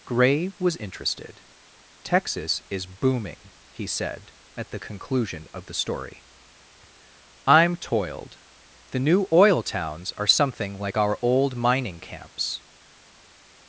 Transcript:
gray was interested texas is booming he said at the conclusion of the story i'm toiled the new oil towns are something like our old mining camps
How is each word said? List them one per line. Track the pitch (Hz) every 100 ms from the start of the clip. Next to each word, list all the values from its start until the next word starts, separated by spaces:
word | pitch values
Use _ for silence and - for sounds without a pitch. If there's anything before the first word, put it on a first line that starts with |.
gray | - 120 123 143 185 -
was | 180 156
interested | 104 - - - - - - - - - - -
texas | - 185 - 95 - - -
is | 95 92
booming | 95 131 127 98 - - - -
he | - 101
said | - 80 - 101 - - -
at | 113
the | 104
conclusion | - 101 - 131 113 80 78
of | - 92
the |
story | 87 - 73 65 - - - - - - - - - - - - - -
i'm | 156 170 175
toiled | - 113 87 69 - - - - - - -
the | 127
new | 139 185 196
oil | 165 208 143
towns | - 101 80 78 92 -
are | 104
something | - 143 - 101 98
like | 101 107
our | 104 104
old | 120 127 139 123
mining | 120 131 117 85
camps | - 80 - - - - - - - - - - - - - -